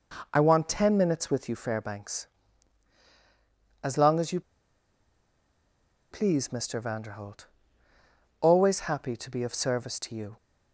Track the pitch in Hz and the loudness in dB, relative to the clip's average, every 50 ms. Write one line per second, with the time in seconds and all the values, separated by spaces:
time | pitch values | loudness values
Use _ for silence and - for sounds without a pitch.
0 | _ _ - - - _ - 147 151 156 160 160 160 - - - 208 208 214 202 | _ _ -16 -16 -14 _ 2 4 6 6 4 4 2 -2 -2 2 2 4 4 4
1 | 185 170 165 160 - - 143 127 - - 117 - - 127 113 110 107 107 104 101 | 4 2 2 -2 0 -2 -2 -2 -2 -6 -8 -6 -4 -4 -4 -4 -4 -8 -10 -10
2 | 104 - - - - _ _ _ _ _ _ _ _ _ _ _ _ _ _ _ | -10 -12 -12 -12 -12 _ _ _ _ _ _ _ _ _ _ _ _ _ _ _
3 | _ _ _ _ _ _ _ _ _ _ _ _ _ _ _ _ - 139 131 151 | _ _ _ _ _ _ _ _ _ _ _ _ _ _ _ _ -8 -4 2 4
4 | 147 151 160 165 165 156 180 175 - _ _ _ _ _ _ _ _ _ _ _ | 4 6 6 4 -2 -2 -4 -6 -6 _ _ _ _ _ _ _ _ _ _ _
5 | _ _ _ _ _ _ _ _ _ _ _ _ _ _ _ _ _ _ _ _ | _ _ _ _ _ _ _ _ _ _ _ _ _ _ _ _ _ _ _ _
6 | _ _ - - 214 202 165 139 123 - - 120 - - - 117 110 117 110 110 | _ _ -6 -2 0 2 2 0 0 -4 -6 -8 -6 -6 -8 -6 -6 -6 -6 -6
7 | 107 110 101 107 101 101 101 - - _ _ _ _ _ _ _ _ _ _ _ | -8 -12 -12 -14 -14 -14 -16 -20 -20 _ _ _ _ _ _ _ _ _ _ _
8 | _ _ _ _ _ _ _ _ - 160 175 180 196 196 190 - - - 156 139 | _ _ _ _ _ _ _ _ 6 6 6 8 6 4 2 0 -4 -6 -6 -4
9 | - 135 117 - - 131 127 123 120 120 - - - 135 123 120 113 120 - - | -4 -8 -8 -8 -10 -10 -6 -6 -6 -4 -6 -4 -2 -2 -2 -2 -4 -6 -10 -10
10 | - - 117 110 107 101 110 _ _ _ _ _ _ _ | -10 -10 -10 -10 -10 -10 -14 _ _ _ _ _ _ _